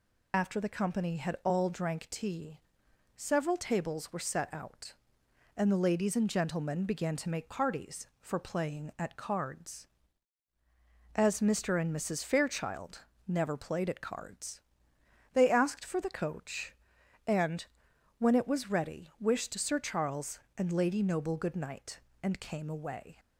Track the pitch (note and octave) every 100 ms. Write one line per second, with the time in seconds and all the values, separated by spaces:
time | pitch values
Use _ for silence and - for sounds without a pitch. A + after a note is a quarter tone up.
0 | _ _ _ F#3+ F3+ G#3+ G3+ - F#3+ F#3
1 | F3 E3+ F3 - F#3 F#3 F#3 F3 F3 D#3+
2 | - - G#3+ E3 D#3 D3+ _ _ _ _
3 | _ - - D4 D4 F4+ - G#3+ E3 D#3
4 | - F3 - E3+ C#3+ D#3 - - - -
5 | _ _ _ _ _ - G3+ F#3+ F3+ F3
6 | G3+ A#3+ G#3+ F#3+ E3 D#3+ D3+ C#3+ F#3+ G3
7 | D#3+ D3+ E3+ E3 - - C4+ E3+ - -
8 | - _ - F3+ - F3 D#3 D3 D3+ -
9 | E3+ - - G3 C#3 D#3 E3+ - - _
10 | _ _ _ _ _ _ _ _ _ _
11 | - - G#3+ G3+ G#3 G#3+ - F3 E3 D#3
12 | - D#3 - C4+ C#4+ - A2 F#2+ F#2 -
13 | - _ - F3 D3+ D3 - F3 F3+ -
14 | - - - - - - _ _ _ _
15 | _ _ _ B3+ B3+ A#3+ C#4 - - F#4
16 | F#4+ - D#3 D#3 - - - _ _ _
17 | _ _ - G3+ E3 E3+ - _ _ _
18 | _ _ A#3 B3 A#3+ C#4 G#3+ F#3+ D#3 -
19 | E3+ _ G#3 B3 - - - D4 - F3+
20 | D3 C#3+ D3 - _ - F3+ E3+ F3+ G#3
21 | G3 D#3+ D#3 D#3+ F3 F3 C#3+ C3+ - -
22 | _ _ F#3+ F#3 - D#3 D3+ D#3 D3+ B2
23 | - D#3+ _